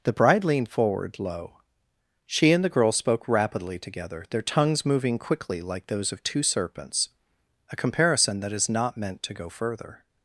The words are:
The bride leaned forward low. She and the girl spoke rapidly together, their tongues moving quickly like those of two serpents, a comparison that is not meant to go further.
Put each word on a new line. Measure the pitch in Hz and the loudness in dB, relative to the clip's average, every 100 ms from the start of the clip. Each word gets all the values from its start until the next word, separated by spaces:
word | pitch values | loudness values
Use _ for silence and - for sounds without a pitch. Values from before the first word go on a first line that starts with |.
The | - | -2
bride | - 120 202 | 4 6 6
leaned | 185 143 117 | 4 0 0
forward | - 110 95 92 - | 0 0 0 -6 -6
low. | 92 85 85 _ _ _ _ _ _ _ | -6 -6 -10 _ _ _ _ _ _ _
She | _ - 156 | _ 2 4
and | 170 | 6
the | 185 | 4
girl | 135 110 | 4 4
spoke | - - 117 - | 4 2 0 2
rapidly | 110 104 107 90 90 | 2 2 -2 -6 -8
together, | - 92 85 82 - | -10 -10 -10 -10 -6
their | 113 | -4
tongues | - - 151 156 | 0 2 2 2
moving | 143 139 127 117 | 2 2 2 -2
quickly | - 160 - 90 | -2 -4 -2 -8
like | 90 92 - | -6 -8 -6
those | 104 98 | -4 -4
of | 95 | -4
two | - 143 | -4 -2
serpents, | 147 - 87 - 71 - - _ _ _ _ _ _ | 0 -2 -4 -8 -8 -6 -6 _ _ _ _ _ _
a | |
comparison | - 131 135 170 147 - 101 | -4 -4 2 2 2 0 -2
that | 101 | -6
is | 104 - | -4 -2
not | 113 123 117 | 0 -2 -4
meant | 101 92 | -8 -6
to | - | -12
go | 101 85 | -10 -12
further. | - 113 113 - 110 _ _ | -6 -6 -6 -12 -18 _ _